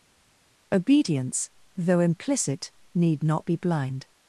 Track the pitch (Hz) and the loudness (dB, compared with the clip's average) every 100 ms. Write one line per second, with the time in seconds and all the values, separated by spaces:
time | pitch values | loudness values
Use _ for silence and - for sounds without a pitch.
0 | _ _ _ _ _ _ _ 196 180 294 | _ _ _ _ _ _ _ -2 4 2
1 | 277 139 127 - - - - - 170 175 | 2 -2 -2 -6 -8 -14 -14 -4 0 4
2 | 175 165 - 277 - 139 - _ - 180 | 2 0 -2 -2 -2 -6 -10 _ -6 0
3 | 170 151 156 156 - 170 180 160 131 131 | 2 2 0 -2 -2 -2 -2 -2 -2 -6
4 | - _ | -12 _